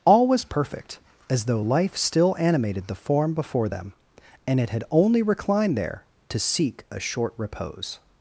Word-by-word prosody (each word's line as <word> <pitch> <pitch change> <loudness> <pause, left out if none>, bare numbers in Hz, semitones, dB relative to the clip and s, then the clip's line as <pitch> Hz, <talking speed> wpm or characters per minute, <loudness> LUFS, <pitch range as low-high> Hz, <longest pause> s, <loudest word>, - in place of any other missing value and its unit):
All 230 +5 +8
was 260 -2 +3
perfect 145 -4 -5 0.3
as 125 -4 0
though 120 -3 0
life 135 - +1
still 175 +3 +3
animated 115 - +1
the 100 - -6
form 145 +9 0
before 130 -8 -2
them, 100 -1 -9 0.5
and 130 -1 +2
it 115 - -1
had 115 0 -4
only 215 +9 +5
reclined 205 -3 +1
there - - -5 0.2
to - - -3
seek - - 0
a - - -9
short 115 -1 -3
repose. 105 -3 -8
145 Hz, 170 wpm, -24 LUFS, 115-185 Hz, 0.5 s, All